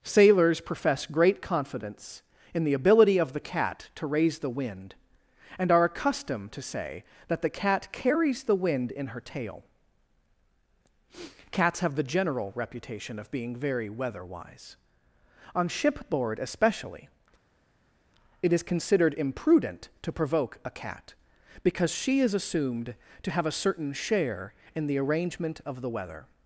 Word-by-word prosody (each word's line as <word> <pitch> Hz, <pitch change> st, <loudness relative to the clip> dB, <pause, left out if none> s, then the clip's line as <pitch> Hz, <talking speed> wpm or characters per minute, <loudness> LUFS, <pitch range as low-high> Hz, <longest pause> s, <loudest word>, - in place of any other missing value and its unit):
Sailors 180 Hz, -6 st, +7 dB
profess 150 Hz, -4 st, -1 dB
great 170 Hz, +5 st, +4 dB
confidence 135 Hz, -, -5 dB, 0.3 s
in 170 Hz, -1 st, 0 dB
the 145 Hz, -2 st, +2 dB
ability 200 Hz, +8 st, +8 dB
of 160 Hz, -7 st, 0 dB
the 150 Hz, -, -3 dB
cat -, -, -4 dB
to 155 Hz, -, -6 dB
raise 155 Hz, +1 st, +2 dB
the 145 Hz, -, -4 dB
wind, 105 Hz, -8 st, -7 dB, 0.6 s
and 180 Hz, -1 st, +2 dB
are 170 Hz, 0 st, +8 dB
accustomed 170 Hz, -, -2 dB
to -, -, -10 dB
say -, -, -7 dB, 0.2 s
that 170 Hz, -1 st, -2 dB
the 160 Hz, -, +1 dB
cat 195 Hz, +4 st, 0 dB
carries 270 Hz, -1 st, +1 dB
the 215 Hz, -5 st, +3 dB
wind 150 Hz, -10 st, -1 dB
in 140 Hz, -1 st, -7 dB
her 120 Hz, 0 st, -10 dB
tail. 120 Hz, -, -9 dB, 1.9 s
Cats 170 Hz, -1 st, +2 dB
have 170 Hz, -6 st, 0 dB
the 155 Hz, -, 0 dB
general 145 Hz, -, -1 dB
reputation 120 Hz, -1 st, -8 dB
of 105 Hz, -, -14 dB
being 120 Hz, -3 st, -5 dB
very 125 Hz, -4 st, -3 dB
weather 110 Hz, -4 st, -6 dB
wise. 90 Hz, -1 st, -15 dB, 0.8 s
On 180 Hz, -1 st, +1 dB
shipboard 150 Hz, -, -1 dB
especially, 220 Hz, -, -1 dB, 1.3 s
it 175 Hz, -1 st, +3 dB
is 170 Hz, -, +3 dB
considered 170 Hz, -2 st, +2 dB
imprudent 160 Hz, -, +2 dB
to -, -, -5 dB
provoke -, -, -1 dB
a -, -, -8 dB
cat, -, -, -12 dB, 0.5 s
because 175 Hz, -2 st, +2 dB
she 270 Hz, 0 st, +1 dB
is 245 Hz, -6 st, +3 dB
assumed 125 Hz, -, -2 dB, 0.3 s
to 190 Hz, -, -3 dB
have 170 Hz, -1 st, 0 dB
a -, -, 0 dB
certain 160 Hz, -6 st, -1 dB
share 130 Hz, -, -2 dB, 0.2 s
in 155 Hz, -2 st, -3 dB
the 140 Hz, -1 st, 0 dB
arrangement 160 Hz, +2 st, -2 dB
of 135 Hz, -3 st, -8 dB
the 130 Hz, -, -4 dB
weather. 90 Hz, -9 st, -8 dB
155 Hz, 145 wpm, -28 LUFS, 125-180 Hz, 1.9 s, ability